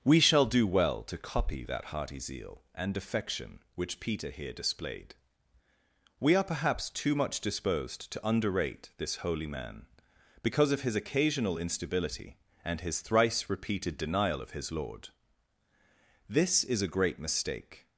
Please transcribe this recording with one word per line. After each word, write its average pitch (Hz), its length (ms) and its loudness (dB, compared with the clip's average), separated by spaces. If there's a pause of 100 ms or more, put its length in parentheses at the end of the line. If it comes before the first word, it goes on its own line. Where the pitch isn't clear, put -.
We 151 160 8
shall 147 260 6
do 120 200 4
well 82 380 4
to - 140 -8
copy - 480 -2
that 60 200 -6
hearty 71 340 -6
zeal 57 440 -10 (100)
and 95 240 -2
affection - 600 -6 (160)
which - 240 -4
Peter 98 320 -4
here 67 220 -8
displayed. 60 600 -6 (1040)
We 156 160 6
are 190 80 4
perhaps 151 460 -2
too - 240 0
much 143 260 0
disposed 82 720 -2
to - 160 -6
underrate 101 720 0
this - 200 -4
holy 80 280 -2
man, 58 400 -8 (560)
because 143 300 4
of 139 100 0
his 120 140 -2
occasional 113 640 0
instability, 87 760 -4 (280)
and 82 160 -4
his 85 200 -4
thrice 113 460 2
repeated 95 480 -4
denial 80 460 0
of 64 120 -10
his 71 200 -8
Lord. 60 380 -6 (1200)
This 160 340 2
is 113 180 0
a 87 140 -2
great 92 240 2
mistake. - 680 -6 (120)